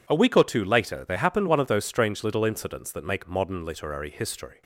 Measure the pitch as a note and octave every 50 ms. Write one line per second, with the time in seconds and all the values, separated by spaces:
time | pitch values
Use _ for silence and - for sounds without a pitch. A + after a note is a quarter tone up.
0 | _ - D3 D#3+ A3+ - - - D3+ - - B2 G2 F#2 A2+ A#2+ G#2+ - - C2+
1 | C2+ - F2+ F2+ D3 F3+ - G#3+ G3+ E3+ D#3+ C#3+ C3+ - A2+ G#2 - - - -
2 | A#2 G#2 G2+ - - A2 G2+ A2 A2 A2 A2 - - - - C2+ - - - E2+
3 | D2 F#2 G2 F#2+ - E2 F#2 F#2 F#2+ E2+ F#2+ F2+ E2 E2 D#2+ - - D2+ D2 C#2+
4 | D2 D2 - - A2+ - - - - - - _ _